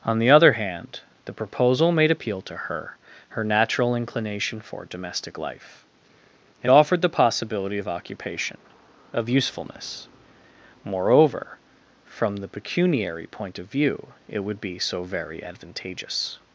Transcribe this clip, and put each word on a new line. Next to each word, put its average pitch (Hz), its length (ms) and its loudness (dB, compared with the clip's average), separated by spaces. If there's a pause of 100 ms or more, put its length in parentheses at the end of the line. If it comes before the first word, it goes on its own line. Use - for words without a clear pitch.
On 113 140 2
the 117 140 6
other 156 220 10
hand, 92 460 -8 (260)
the 107 80 -10
proposal 127 580 2
made 156 180 2
appeal 110 360 -2
to - 100 -12 (120)
her 80 240 -8 (380)
her 113 140 -4
natural 113 520 2
inclination 110 640 -4
for - 300 -12
domestic - 480 -8
life; - 460 -10 (840)
it 131 80 4
offered 147 320 6
the 165 160 0
possibility 107 640 0
of 101 100 -4
occupation, 87 720 -8 (560)
of 117 160 -2
usefulness. - 760 -2 (800)
Moreover, 110 720 2 (500)
from 101 340 -4
the 95 80 -10
pecuniary 107 840 -2
point 98 280 -10
of 95 140 -12
view, 135 360 0 (200)
it 104 120 -4
would 101 200 -6
be 90 180 -6
so 90 260 -6
very 82 380 -8
advantageous. - 960 -10 (180)